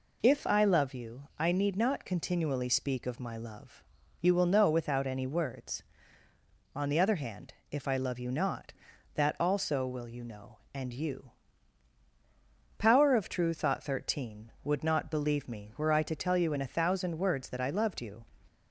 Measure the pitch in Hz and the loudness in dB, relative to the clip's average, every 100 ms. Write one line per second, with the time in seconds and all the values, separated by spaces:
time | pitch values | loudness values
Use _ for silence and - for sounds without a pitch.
0 | _ _ 240 285 - 208 208 170 135 127 | _ _ 4 4 2 4 6 4 2 -4
1 | 113 123 143 - 165 180 202 185 240 - | -8 -12 -16 -2 0 2 2 2 0 0
2 | - 180 - 180 156 131 127 - - 131 | -2 -2 0 0 0 0 0 -2 0 -2
3 | 135 120 120 113 113 107 - - - - | -2 -6 -8 -6 -8 -12 -16 -20 -20 -20
4 | - - 175 175 175 202 185 160 160 135 | -20 0 2 4 4 4 4 4 2 0
5 | 135 131 131 160 143 123 - - - - | 0 -2 -2 -2 -2 -6 -10 -10 -10 -20
6 | - - - _ _ _ _ 139 143 147 | -20 -20 -20 _ _ _ _ -4 0 2
7 | 196 180 127 101 110 - _ 147 139 131 | 2 0 -4 -8 -16 -20 _ -6 -2 0
8 | 131 123 123 131 185 127 - - - - | -2 -2 -4 -2 -2 -4 -10 -20 -20 -20
9 | - - 147 - 180 196 - 139 131 123 | -8 0 0 2 0 0 0 -2 0 -4
10 | 120 120 117 104 107 113 _ 139 127 120 | -8 -8 -10 -10 -14 -20 _ -6 -6 -2
11 | 156 120 - _ _ _ _ _ _ _ | -4 -4 -10 _ _ _ _ _ _ _
12 | _ _ _ _ _ _ _ - 220 254 | _ _ _ _ _ _ _ 0 4 6
13 | 294 247 180 - 170 165 151 - - 135 | 6 4 0 0 0 0 0 0 -2 -4
14 | - - 120 107 117 - 143 147 160 160 | -4 -6 -6 -10 -16 -10 -4 0 2 0
15 | - 151 147 147 - 110 104 - 156 156 | 0 -2 0 -2 -2 -10 -10 -4 0 2
16 | 147 156 180 180 165 143 135 - 170 190 | 0 -4 0 2 2 0 -2 0 0 0
17 | 180 160 190 139 - 123 127 175 220 - | -2 -2 0 -2 -4 -4 -2 0 -2 -4
18 | 113 101 - - - _ _ | -10 -10 -18 -20 -20 _ _